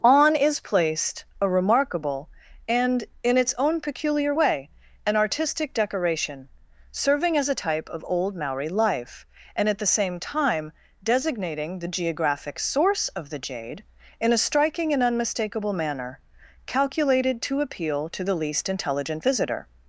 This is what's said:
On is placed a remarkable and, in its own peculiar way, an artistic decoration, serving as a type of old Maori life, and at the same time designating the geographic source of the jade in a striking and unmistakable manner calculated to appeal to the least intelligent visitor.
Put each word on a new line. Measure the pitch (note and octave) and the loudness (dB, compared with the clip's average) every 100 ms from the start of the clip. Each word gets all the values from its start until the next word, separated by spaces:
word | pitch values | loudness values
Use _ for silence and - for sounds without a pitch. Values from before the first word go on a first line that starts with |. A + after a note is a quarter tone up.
On | A#3+ C#4 D4 | 8 8 6
is | D#4 D4 D4 | 6 2 0
placed | - G3 D#3+ D#3 - - - - | 0 2 2 0 -4 -6 -16 -2
a | G3 | 0
remarkable | F#3 F#3+ A#3+ C4+ E3+ D3 C#3 D3 - - - - | 2 4 2 2 -2 -4 -6 -10 -20 -20 -16 -2
and, | A#3+ B3 B3+ - - | 0 2 0 -4 -4
in | A#3+ B3+ | 2 2
its | B3+ - | 2 0
own | C#4+ E4 | 0 0
peculiar | - - D4+ D4 C#4+ | -4 -4 0 0 0
way, | C#4+ C#4+ D3 C3+ - - - G#3 | 2 2 0 -6 -20 -20 -6 0
an | G#3+ | 2
artistic | G#3+ - D#4 - D4+ | 0 0 -4 -2 -4
decoration, | A#3 G#3 G3 F3 D#3+ - C#3 C3 - - - - | -2 -2 0 0 0 -4 -8 -16 -20 -20 -20 -16
serving | - C4+ C#4+ E4+ D#4 | -2 0 2 2 0
as | C4+ | 0
a | C4+ | -2
type | E3+ D#3 - | -2 -2 -4
of | D#3+ - | -10 -2
old | F3 F#3+ | 0 0
Maori | F#3 D3 C3+ D3+ | -2 -4 -2 -2
life, | G3 A3 C#3+ B2 - - - - - | 2 2 0 -6 -16 -20 -20 -8 0
and | G#3+ | 0
at | G3+ | 0
the | G3+ | 0
same | - F#3+ F3+ | 0 -2 -4
time | - D4+ C#4 D#3+ D3+ - _ _ | -4 0 2 0 -4 -14 _ _
designating | - B3+ D4+ A#3 F3+ D3+ D#3 F#3 | 0 2 0 -4 -4 -4 -4 -4
the | F3 | -6
geographic | F3+ E3+ D#3 D3+ C#3+ D3 - | -2 -2 0 0 0 -6 -8
source | - C4+ F#4 G4+ - | -2 2 2 2 -4
of | - C#3+ | -6 -8
the | D3 | -8
jade | - B2 A2+ F3 - - - _ | -8 -10 -10 -12 -14 -20 -20 _
in | A#3 | 2
a | A#3 | 2
striking | - D4 D#4 D#4 D#4+ | 2 2 2 0 0
and | C#4 | 2
unmistakable | B3 A#3 A#3 - G#3+ A3 G#3 | 2 0 -2 -2 -4 -2 -2
manner | F#3 D#3 C#3 B2 C3 _ - - - - | -2 -2 -4 -6 -10 _ -20 -20 -20 -4
calculated | C4+ C#4 - C#4+ C4 C4 A#3+ | -2 0 0 2 4 2 -2
to | - C#4 | -2 -2
appeal | C#4+ - D#3+ C#3+ D#3+ | -2 -2 -2 -2 -2
to | - | -4
the | F#3 F3 | -2 0
least | D3+ D3 - | 0 -2 -4
intelligent | F#3+ D#3+ C#3 D3 D#3 | -4 -2 -2 -2 0
visitor. | B3 B3+ D3+ A#2 - _ | 0 0 -2 -2 -6 _